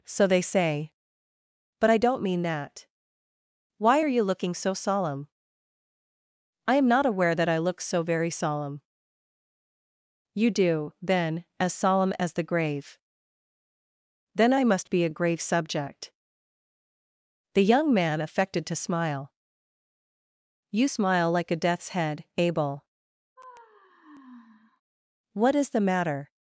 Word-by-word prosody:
"So 200 - +2
they 185 -1 +4
say. 155 -5 -1 0.9
But 220 -1 +5
I 225 - +6
don't 245 +3 +1
mean 180 -3 -1
that. 155 -4 -6 0.9
Why 240 +8 +5
are 310 - +1
you 245 -4 +2
looking 185 -2 -2
so 190 +2 -2
solemn?" 180 -8 -3 1.4
"I 255 - +4
am 280 -3 +4
not 255 +4 +4
aware 185 -8 +2
that 170 0 0
I 165 -1 +2
look 180 +2 -3
so 175 -2 -1
very 165 0 -1
solemn." 150 -3 -4 1.5
"You 230 +3 +2
do, 165 -6 0
then, 170 -2 -1
as 180 -1 +1
solemn 190 0 +2
as 175 -3 -2
the 175 - -2
grave." 155 -4 -4 1.4
"Then 230 +4 +5
I 270 -1 +3
must 195 -6 +1
be 180 -3 +2
a 155 -2 -3
grave 170 -2 0
subject." 160 -5 -3 1.4
The 195 +1 +5
young 265 +8 +4
man 160 -7 +2
affected 175 +1 -2
to 170 - -4
smile. 155 -5 -3 1.4
"You 235 +7 +2
smile 185 -10 +1
like 175 0 -1
a 175 - +1
death's 175 +1 -1
head, 160 -2 -4
Abel. 155 -5 -1 2.5
What 245 +7 +2
is 285 -3 +1
the 230 - 0
matter?" 170 -7 -1
175 Hz, 125 wpm, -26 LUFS, 160-200 Hz, 2.5 s, I